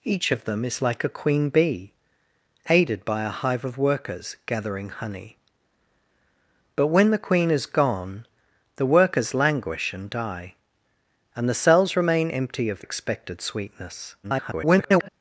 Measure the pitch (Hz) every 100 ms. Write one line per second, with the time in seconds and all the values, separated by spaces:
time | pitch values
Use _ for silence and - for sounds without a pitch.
0 | - 190 - 127 - 107 120 - 123 117
1 | 143 - 151 147 147 151 165 95 98 _
2 | _ _ _ _ _ _ - 170 165 104
3 | - 110 107 - 131 127 127 123 139 139
4 | - 90 - - - 113 107 98 98 -
5 | 110 95 104 _ _ _ _ _ _ _
6 | _ _ _ _ _ _ _ - 147 170
7 | 214 214 - 180 170 147 - - 139 98
8 | 92 98 - _ _ _ _ - 131 160
9 | 185 139 113 127 147 147 90 80 - 92
10 | 101 120 113 90 92 _ _ _ _ _
11 | _ _ _ - 120 120 170 165 190 185
12 | 175 165 160 131 127 - 113 95 - -
13 | - 104 - 87 - 110 101 - 90 -
14 | - - 101 131 - 117 147 185 - 185
15 | - _